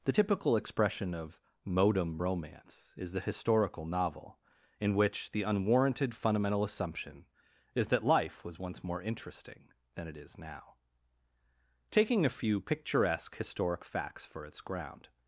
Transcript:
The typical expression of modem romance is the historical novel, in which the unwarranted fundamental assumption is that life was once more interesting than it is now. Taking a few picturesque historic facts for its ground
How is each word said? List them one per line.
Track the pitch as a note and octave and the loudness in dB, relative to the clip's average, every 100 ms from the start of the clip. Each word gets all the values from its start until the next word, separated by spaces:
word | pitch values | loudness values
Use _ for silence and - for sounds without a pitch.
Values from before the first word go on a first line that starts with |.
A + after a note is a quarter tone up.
The | - | 2
typical | B2+ G3+ G3+ D3 | 2 4 2 4
expression | A2+ - - G#2 - F#2+ | 2 2 2 2 2 -4
of | E2+ D#2+ - _ _ | -4 -6 -12 _ _
modem | - F2+ G2+ G2 E2+ D#2+ | -2 4 6 4 0 0
romance | F2+ F#2 D#2 - - - - - | 0 -2 -4 -12 -20 -20 -20 -10
is | F2 | -4
the | F#2 | -4
historical | G#2 - - A2 G2+ - D#2+ | -4 -2 2 4 2 -2 -4
novel, | F2+ F2 E2 - - _ _ _ _ | 0 0 -2 -16 -20 _ _ _ _
in | G#2 | 2
which | G2+ G2+ - - | 4 4 2 -4
the | G#2+ | -2
unwarranted | G2+ G2+ G2 B2 C3+ C3 C3 | 0 0 4 4 4 0 -4
fundamental | A2 A2 G#2+ G2+ G#2 | 0 0 2 2 0
assumption | G#2 - E2+ E2 D#2+ C#2+ - _ _ _ _ | 0 -2 -6 -6 -12 -16 -20 _ _ _ _
is | B2 G#2 | -4 0
that | A#2 | 2
life | A2+ B2+ D#2+ - | 4 2 2 -6
was | F2+ E2 | -12 -6
once | F2+ D#2+ | -8 -6
more | F2 F2 | -4 -4
interesting | G2 A#2 - - - - - _ _ | -4 -6 -8 -12 -14 -18 -20 _ _
than | - E2 | -10 -8
it | D2 | -10
is | C#2+ - | -14 -14
now. | D#2+ C#2+ - _ _ _ _ _ _ _ _ _ _ _ _ | -12 -12 -16 _ _ _ _ _ _ _ _ _ _ _ _
Taking | G#3+ - A#3 D3 | 2 4 4 2
a | |
few | - A2 G2+ | 0 0 0
picturesque | - D3+ - C3+ F#2+ E2 - - | 0 -6 0 2 2 0 -6 -10
historic | - - F2+ F2 | -8 -2 -2 -2
facts | - F#2 D2 - - | -6 -6 -6 -12 -14
for | D#2+ | -12
its | D2+ - | -12 -14
ground | - F#2 C#2+ C#2+ - _ | -8 -6 -8 -12 -20 _